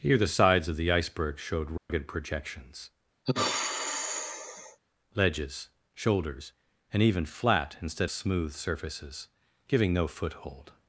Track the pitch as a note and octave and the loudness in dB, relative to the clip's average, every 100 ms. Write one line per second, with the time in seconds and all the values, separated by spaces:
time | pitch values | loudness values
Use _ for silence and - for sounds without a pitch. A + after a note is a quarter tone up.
0 | D3 C3 F#2+ - F#2+ F#2 E2 D#2+ E2+ F2 | 4 4 4 6 8 8 4 0 4 4
1 | E2+ - D2+ C#2+ - E2 D2 D#2+ - E2+ | 2 -4 -4 -4 -4 -4 -2 -6 -4 -6
2 | C#2 E2 D2 D#2 - - C2 - - _ | -4 -8 -6 -6 -6 -14 -16 -18 -20 _
3 | _ _ - B2+ - - - - - - | _ _ -2 0 0 0 -2 -4 -4 -4
4 | - - - - - - - - _ _ | -4 -6 -8 -10 -12 -16 -20 -20 _ _
5 | _ G2+ F#2+ D#2 C#2+ - - _ _ - | _ 2 2 2 -8 -10 -16 _ _ -2
6 | A#2 G2 D#2 C2+ - _ _ _ _ G#2 | 2 2 0 -8 -16 _ _ _ _ 2
7 | A2 F2+ D2+ - A#2+ F#2 D2 - E2 - | 4 2 -4 -2 2 2 0 -8 -10 -2
8 | F2+ - G2 F#2 D#2+ C#2+ - E2 D#2 - | -4 -2 -2 -2 -2 -6 -6 -6 -6 -10
9 | C#2+ - - _ _ _ _ C3 G2 F2 | -14 -16 -18 _ _ _ _ 2 4 4
10 | D#2+ - D2+ - - C2+ - _ | 2 -2 -6 -6 -14 -16 -20 _